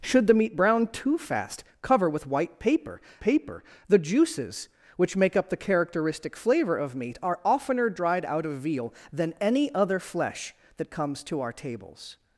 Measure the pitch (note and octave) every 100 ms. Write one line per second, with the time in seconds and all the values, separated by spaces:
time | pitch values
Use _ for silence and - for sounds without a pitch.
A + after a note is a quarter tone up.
0 | - B3+ G#3 A3 A3 F3 G3 A#3 A3+ -
1 | C4+ D#4+ - A#2 F#2+ - - _ - C4
2 | F3 D3+ C3+ C3+ B2+ - A3+ D#4+ - F2
3 | - - G#3+ D4 - F2 - - - G3
4 | D3+ A#3 D#4+ - G#2+ - - _ _ -
5 | F3+ F#3+ F#3+ G3 - F3 - F3+ E3+ E3+
6 | D#3 D3+ D3+ - A3+ D#4 A#3 E3+ C#3+ B2+
7 | A#2+ - F3+ F3 G3 C4+ - B3+ A#3 F3+
8 | E3+ F3+ D#3+ D#3 D#3+ C#3 C#3+ C#3 A#2 -
9 | - C#3+ E3 - G3+ C4 C#4+ F#3 G3 F#3+
10 | - F3 B2 - - _ _ - D#3+ -
11 | C#3+ C#3 - D#3 A#2+ - C3+ A#2 F#2 C#2+
12 | - - _